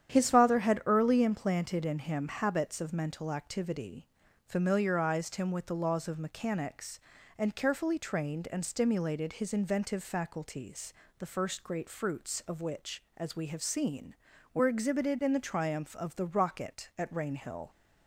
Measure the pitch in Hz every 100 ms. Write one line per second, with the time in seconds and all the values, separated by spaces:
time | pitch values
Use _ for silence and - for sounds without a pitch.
0 | - 269 254 247 240 240 208 214 - 214
1 | 233 247 226 214 202 175 170 175 156 151
2 | 143 151 147 - 214 175 147 - 160 170
3 | 156 - 156 147 - - 175 151 104 120
4 | - _ _ _ _ 180 180 202 202 175
5 | 160 160 165 - 185 180 - 170 170 165
6 | 165 160 156 - 226 196 143 - - -
7 | - - - - 214 - 269 277 320 330
8 | - 175 147 156 170 185 170 - 240 202
9 | 165 151 160 - 208 208 185 196 208 196
10 | - 180 170 160 151 143 113 - - -
11 | - _ 139 - 185 - - 170 - -
12 | 214 147 - - - 165 165 147 - -
13 | _ - 165 - 156 160 - 302 262 139
14 | - - _ - _ - 254 226 233 285
15 | 285 269 277 269 - 180 160 151 151 -
16 | 170 - 175 196 180 - 120 - - -
17 | 170 165 151 139 - 85 80 _ _ _